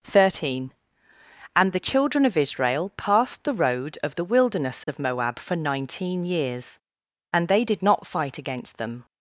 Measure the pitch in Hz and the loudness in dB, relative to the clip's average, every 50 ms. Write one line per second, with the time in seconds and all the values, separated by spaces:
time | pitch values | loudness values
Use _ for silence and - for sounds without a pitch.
0 | _ - - 202 190 190 - - 165 139 127 131 131 131 _ _ _ _ _ _ | _ 4 4 6 6 6 2 -2 -4 -4 -4 -4 -8 -10 _ _ _ _ _ _
1 | _ _ _ _ - - - - - - _ 175 185 190 165 185 - - - 269 | _ _ _ _ -20 -20 -20 -20 -20 -2 _ 4 4 4 2 -2 -2 2 2 2
2 | 277 285 - 285 277 254 180 160 143 - - - 131 123 127 147 180 202 _ - | 2 4 4 4 2 4 4 2 0 0 -2 -2 0 0 0 -2 -4 -6 _ -8
3 | - - 202 220 254 - - - _ 302 262 185 156 127 123 127 131 151 - - | 0 2 4 4 4 2 -4 -6 _ -4 0 2 2 2 2 -2 -4 -8 -6 -6
4 | - 151 - - 175 175 226 254 254 240 - 180 143 127 - - - - 135 - | -6 -6 -4 -6 -2 2 4 4 4 4 0 -2 -2 -2 -4 -4 -6 -6 -6 -2
5 | 143 127 127 123 120 120 120 - - - 180 170 156 143 139 139 135 131 - - | -2 -2 0 0 -2 -2 -4 -6 -6 -4 -4 -2 -2 -2 -2 -2 -4 -6 -6 -4
6 | 185 180 180 180 175 180 180 165 143 127 123 123 127 - - _ _ _ _ _ | -4 -4 -4 -4 -2 -2 0 0 0 -2 -4 -6 -8 -10 -14 _ _ _ _ _
7 | _ _ _ _ _ _ - 170 170 165 190 214 240 214 214 - 190 202 196 - | _ _ _ _ _ _ 0 0 2 2 2 2 2 0 -2 2 4 2 2 2
8 | - - - - 151 139 - - 135 139 131 123 - - - - 113 113 117 123 | 0 -6 -4 -4 -4 -4 -6 -8 -8 -6 -8 -8 -8 -12 -8 -8 -8 -8 -8 -10
9 | 120 _ _ _ | -14 _ _ _